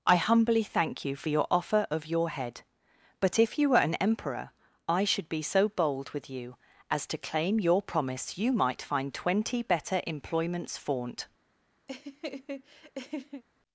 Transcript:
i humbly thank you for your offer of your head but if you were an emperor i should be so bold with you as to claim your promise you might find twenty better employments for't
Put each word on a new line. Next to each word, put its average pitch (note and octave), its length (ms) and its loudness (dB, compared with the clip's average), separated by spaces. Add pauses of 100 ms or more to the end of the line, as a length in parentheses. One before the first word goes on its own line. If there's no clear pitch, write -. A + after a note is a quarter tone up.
i F#3 100 8
humbly A3+ 480 4
thank - 420 -2
you C#3 100 -2
for - 140 -4
your D3+ 220 2
offer G3 400 2
of D#3 160 -2
your E3 240 0
head B2 320 -8 (580)
but - 180 2
if A3+ 200 4
you C#4+ 120 4
were B3+ 80 6
an D3 180 2
emperor C3+ 560 -2 (360)
i F3+ 160 2
should G3 240 -2
be D#3 140 -4
so G3 260 4
bold C#3+ 420 -2
with D3 200 -8
you B2+ 260 -10 (340)
as D3+ 180 -2
to D#3 100 -4
claim F3+ 420 0
your F3+ 220 4
promise C3 560 -4
you A#3 140 0
might C3 300 0
find C#3 320 -2
twenty G#3+ 480 -2
better F3+ 440 0
employments E3 720 -4
for't B2 500 -4 (2500)